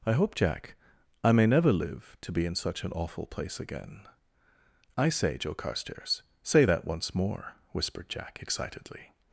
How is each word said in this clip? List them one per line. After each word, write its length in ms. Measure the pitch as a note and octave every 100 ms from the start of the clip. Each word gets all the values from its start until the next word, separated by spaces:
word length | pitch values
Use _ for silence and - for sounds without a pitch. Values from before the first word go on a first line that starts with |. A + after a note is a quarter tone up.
I 80 | -
hope, 220 | A#2 G#3
Jack, 400 | - F2+ - - - _ _ _ _
I 80 | A#2
may 140 | A2+
never 260 | A2 C3+ E3+
live 460 | F2+ D#2 - - -
to 100 | -
be 140 | E2+
in 100 | E2+
such 280 | E2+ F2 E2+
an 80 | -
awful 340 | E2+ E2 - D#2+
place 320 | - D#2 -
again." 480 | - - - - - _ _ _ _ _ _ _ _ -
"I 120 | D3+
say, 280 | D#3 E2 B1+
Joe 160 | -
Carstairs, 720 | - - - - - - - _ _
say 240 | - D#3+
that 220 | A#2+ E2+
once 280 | - E2 -
more," 420 | F2+ G2 - - - _
whispered 360 | - - - -
Jack 320 | - - -
excitedly. 680 | - - - - - - - _ _